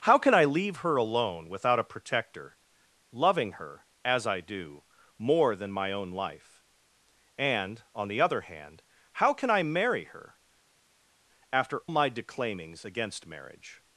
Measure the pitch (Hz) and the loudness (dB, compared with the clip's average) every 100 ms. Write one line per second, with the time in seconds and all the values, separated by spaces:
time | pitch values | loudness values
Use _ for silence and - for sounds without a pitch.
0 | - 254 277 208 147 151 202 170 170 139 | 8 6 8 6 6 2 -2 -4 0 0
1 | 110 117 110 85 82 95 123 120 107 - | 2 2 0 -4 -10 -2 2 2 0 -10
2 | - 120 - - 69 _ _ _ _ _ | -2 -2 -2 -14 -18 _ _ _ _ _
3 | _ 117 170 175 107 85 78 71 _ _ | _ 2 2 2 -2 -6 -14 -16 _ _
4 | 123 127 110 95 85 101 80 73 _ _ | 0 0 0 -4 -4 -10 -10 -14 _ _
5 | _ _ 117 165 139 98 101 98 98 98 | _ _ 0 4 4 2 -4 -4 -4 -4
6 | 92 92 92 73 - _ _ _ _ _ | -6 -4 -6 -8 -20 _ _ _ _ _
7 | _ _ _ - 139 113 95 117 _ 110 | _ _ _ -4 0 0 -2 -8 _ -8
8 | 101 107 170 127 - 80 73 82 _ _ | -4 0 2 0 -6 -18 -18 -20 _ _
9 | _ - 247 269 254 208 156 165 240 151 | _ 0 2 2 0 2 2 0 0 -2
10 | 80 - - _ _ _ _ _ _ _ | -6 -18 -20 _ _ _ _ _ _ _
11 | _ _ _ _ _ 131 127 139 - 160 | _ _ _ _ _ -2 -2 -6 -2 0
12 | 143 120 - - 120 95 80 82 107 92 | 0 -2 -10 -4 -4 -4 -10 -14 -10 -6
13 | 110 - - 78 65 - - - _ | -6 -6 -14 -16 -16 -18 -20 -20 _